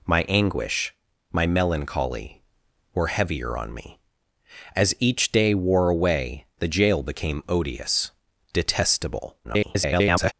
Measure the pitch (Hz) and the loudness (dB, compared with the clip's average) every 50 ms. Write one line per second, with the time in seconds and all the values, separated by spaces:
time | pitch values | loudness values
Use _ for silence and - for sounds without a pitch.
0 | _ - 85 85 - - 95 104 104 95 - 60 57 - - - - - _ _ | _ 2 2 2 2 2 2 2 2 2 0 -2 -4 -4 -4 -4 -4 -6 _ _
1 | _ _ _ _ _ _ - 87 85 85 87 90 90 87 82 76 71 73 - 78 | _ _ _ _ _ _ -2 0 0 2 2 2 2 2 0 -2 -4 -4 -4 -4
2 | 65 64 62 53 52 - - - _ _ _ _ _ _ _ _ _ _ _ 90 | -4 -2 -4 -8 -10 -12 -18 -20 _ _ _ _ _ _ _ _ _ _ _ -2
3 | 82 82 - - 101 85 82 67 62 60 58 60 55 55 57 58 - - - _ | -2 0 0 -2 -2 -2 -2 -6 -4 -6 -6 -6 -6 -8 -10 -12 -14 -16 -20 _
4 | _ _ _ _ _ _ _ _ _ _ - - - - - - 104 95 - _ | _ _ _ _ _ _ _ _ _ _ -20 -20 -20 -8 0 0 2 2 2 _
5 | 123 123 120 - - - - 110 107 107 104 98 90 92 92 92 90 87 87 85 | 0 0 2 0 -2 2 2 4 4 4 2 2 2 4 4 4 4 4 4 4
6 | 90 90 80 71 64 62 67 - - _ _ _ 85 82 80 92 104 104 98 76 | 4 2 2 2 -2 -4 -8 -12 -14 _ _ _ -4 -2 2 4 4 4 4 2
7 | 67 71 69 - - 80 73 73 - - 90 87 80 69 60 - - - - - | 0 -6 -6 -4 -4 -4 -4 -4 -2 0 0 0 0 -2 -6 -8 -6 -4 -4 -4
8 | - - _ _ _ _ _ _ _ _ - 90 85 - - - - - - - | -4 -6 _ _ _ _ _ _ _ _ -2 -2 -2 0 0 0 0 0 0 0
9 | - - - - - 71 - _ _ - 107 104 104 - - 101 85 76 87 90 | -2 -4 -4 -6 -8 -10 -16 _ _ -2 0 0 0 0 -2 -2 0 2 2 2
10 | 101 98 87 90 - - - | 2 4 2 2 0 0 -2